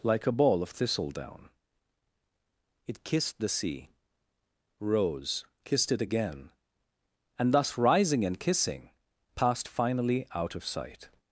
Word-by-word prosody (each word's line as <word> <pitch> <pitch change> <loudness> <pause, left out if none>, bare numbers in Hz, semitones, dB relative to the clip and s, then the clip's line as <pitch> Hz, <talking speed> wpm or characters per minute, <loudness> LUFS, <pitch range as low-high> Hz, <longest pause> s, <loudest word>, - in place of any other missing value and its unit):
Like 110 -1 +1
a 130 - +3
ball 120 -8 +4
of 90 - -6
thistledown 115 - -4 1.4
it - - -10
kissed 160 -6 -1
the 105 -2 -2
sea, 70 -6 -3 0.9
rose, 105 -10 0 0.2
kissed - - +2
it - - +2
again, 100 -11 -3 0.9
and 125 +2 +2
thus 145 -3 +3
rising 145 - +5
and 90 0 -3
kissing 175 - 0 0.4
passed 125 -1 +1
finally 125 +1 0
out 85 0 -4
of - - -9
sight. - - -8
115 Hz, 120 wpm, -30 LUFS, 90-125 Hz, 1.4 s, rising